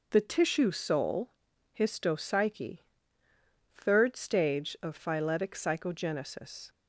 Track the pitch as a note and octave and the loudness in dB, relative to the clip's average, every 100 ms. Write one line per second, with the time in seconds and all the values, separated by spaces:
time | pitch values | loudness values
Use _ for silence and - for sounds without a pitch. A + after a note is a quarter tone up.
0 | _ G#3+ G#3+ - E4 - A#3 - - D3+ | _ 2 2 2 2 4 2 0 -2 0
1 | E2+ D#3 B3 _ _ _ _ - G#3+ - | 2 -2 -6 _ _ _ _ -2 -2 0
2 | F3 D#3 - G3 G#3+ - A#2 E3+ _ _ | -2 -2 0 0 0 -2 -10 -10 _ _
3 | _ _ _ _ _ _ _ - - G3+ | _ _ _ _ _ _ _ -6 4 4
4 | B3+ - - G3+ D3+ C#3+ D3 - E3 D3+ | 4 0 0 2 2 0 -4 -8 -10 -8
5 | - D#3+ D#3 D#3+ F#3+ - F3 D#3+ F3+ E3+ | -4 -2 0 -2 -4 -4 -4 -2 -4 -4
6 | E3+ D3 C#3 - - - - _ | -4 -4 -8 -14 -14 -16 -18 _